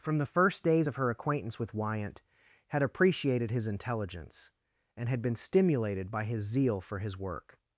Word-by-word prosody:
From 155 Hz, 0 st, 0 dB
the 145 Hz, -, +1 dB
first 180 Hz, +5 st, +3 dB
days 160 Hz, -2 st, +4 dB
of 140 Hz, -, -2 dB
her 130 Hz, -2 st, +1 dB
acquaintance 120 Hz, -2 st, -3 dB
with 115 Hz, -1 st, -6 dB
Wyant 110 Hz, -1 st, -4 dB, 0.5 s
had 145 Hz, -1 st, +1 dB
appreciated 135 Hz, -8 st, +3 dB
his 120 Hz, -2 st, -1 dB
intelligence 100 Hz, -5 st, -5 dB, 0.4 s
and 120 Hz, +1 st, -5 dB
had 130 Hz, -2 st, 0 dB
been 120 Hz, 0 st, -1 dB
stimulated 110 Hz, -, +2 dB
by 110 Hz, 0 st, -3 dB
his 110 Hz, -1 st, -3 dB
zeal 115 Hz, -1 st, +1 dB
for 100 Hz, +1 st, -8 dB
his 100 Hz, -3 st, -6 dB
work. 95 Hz, -4 st, -9 dB
115 Hz, 180 wpm, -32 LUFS, 105-140 Hz, 0.5 s, days